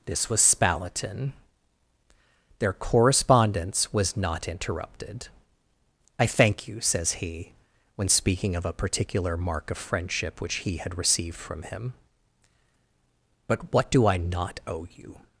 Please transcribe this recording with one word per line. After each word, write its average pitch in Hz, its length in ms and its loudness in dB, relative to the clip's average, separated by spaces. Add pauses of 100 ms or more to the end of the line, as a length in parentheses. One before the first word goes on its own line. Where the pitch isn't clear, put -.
This - 240 -2
was 107 120 2
Spalatin. 90 920 0 (1300)
Their 98 140 0
correspondence 113 1200 4
was 101 240 0
not 85 300 -2
interrupted. - 840 -8 (920)
"I 117 80 4
thank 107 400 4
you," 107 140 -12
says - 320 0
he, 82 400 -8 (420)
when 98 140 -2
speaking 95 460 2
of 87 100 -4
a 87 80 -2
particular 92 640 -2
mark 85 340 -4
of - 60 -6
friendship - 640 -4
which - 140 -6
he 90 220 -4
had 87 200 -8
received 85 400 0
from - 260 -12
him; 117 300 -8 (1500)
"but - 260 -2
what 127 160 4
do 131 180 6
I 92 100 4
not 87 500 -4
owe 85 240 -8
you?" - 300 -18 (180)